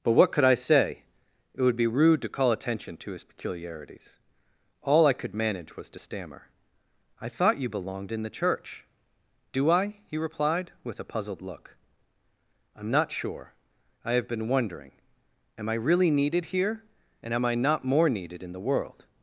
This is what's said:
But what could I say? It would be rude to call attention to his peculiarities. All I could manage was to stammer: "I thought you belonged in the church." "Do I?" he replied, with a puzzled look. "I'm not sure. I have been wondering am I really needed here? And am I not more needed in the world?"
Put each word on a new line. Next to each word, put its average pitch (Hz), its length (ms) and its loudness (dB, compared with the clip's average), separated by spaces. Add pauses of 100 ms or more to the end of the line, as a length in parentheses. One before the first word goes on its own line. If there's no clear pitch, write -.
But 120 80 2
what 147 200 6
could 147 120 2
I 131 120 6
say? 117 480 2 (500)
It - 80 -6
would 127 140 4
be 117 120 2
rude 147 340 4
to 113 80 -4
call 131 220 2
attention 110 460 -4
to - 140 -10
his 90 120 -10
peculiarities. 85 920 -10 (640)
All 156 240 6
I 139 80 6
could 101 220 -6
manage 104 400 -4
was - 160 -12
to - 80 -12
stammer: 90 540 -12 (720)
"I 120 80 -6
thought 190 300 0
you 131 100 -4
belonged 95 440 -6
in 110 100 -4
the 110 80 -6
church." - 560 -4 (640)
"Do 139 180 2
I?" 196 360 0
he 156 120 -8
replied, 160 540 -2 (140)
with 110 160 -8
a - 100 -12
puzzled 101 300 -6
look. 92 360 -12 (1000)
"I'm 107 140 -6
not 151 200 2
sure. 80 440 -8 (500)
I 117 80 0
have 123 160 0
been 110 180 -2
wondering 92 460 -2 (640)
am 110 120 -4
I 113 60 0
really 165 360 2
needed 147 340 2
here? 202 400 -4 (360)
And 117 140 -4
am 123 100 2
I 120 120 2
not 143 260 2
more 147 260 4
needed 87 320 -4
in 87 120 -8
the 92 100 -8
world?" 120 440 -4 (160)